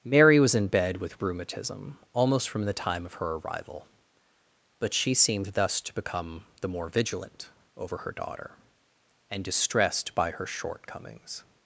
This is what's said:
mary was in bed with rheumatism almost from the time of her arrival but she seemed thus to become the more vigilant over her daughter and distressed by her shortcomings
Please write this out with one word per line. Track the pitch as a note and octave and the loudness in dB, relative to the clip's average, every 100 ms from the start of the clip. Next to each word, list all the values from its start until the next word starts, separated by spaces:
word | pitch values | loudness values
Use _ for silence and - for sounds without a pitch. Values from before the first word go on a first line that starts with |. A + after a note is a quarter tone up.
mary | A#2+ C#3+ D#3 D3 | 4 8 10 10
was | C3 | 8
in | A2+ | 4
bed | G2+ G2 F2+ F#2 | 4 2 2 -2
with | F2+ - | -6 -4
rheumatism | F#2+ F2 E2+ - - G2+ G2+ C#3 _ | -4 -4 -8 -8 -10 -10 -12 -14 _
almost | A#2+ B2+ C3+ - | 2 2 2 0
from | G#2+ | -2
the | G2+ | -2
time | G2 - F2 | -2 -4 -4
of | F2 | -8
her | - E2+ | -6 -4
arrival | D#2+ - D#2+ D#2+ - - _ _ _ _ _ _ _ _ _ | -4 -6 -8 -10 -14 -16 _ _ _ _ _ _ _ _ _
but | A2 | -2
she | - C3 | 0 0
seemed | B2+ - G#2 G2 | 4 4 2 -2
thus | G2+ F#2+ - | 0 0 -2
to | - | -6
become | - - F2+ E2 E2 - _ | -8 -6 -6 -6 -12 -16 _
the | F#2+ | -8
more | F2+ E2+ | -6 -2
vigilant | A2 A#2 G2 - - - _ _ - | 0 0 -4 -10 -16 -20 _ _ -12
over | - - | -10 -8
her | - | -8
daughter | - G1+ - - - _ _ _ _ _ _ _ | -8 -8 -10 -14 -18 _ _ _ _ _ _ _
and | G2+ | -8
distressed | F#2+ - - A#2 F#2 - - | -4 -2 0 4 2 2 -4
by | - E2+ | -2 -2
her | - - | -4 -8
shortcomings | - E2+ - - - - - - - - _ | -6 -8 -8 -12 -14 -14 -16 -16 -16 -18 _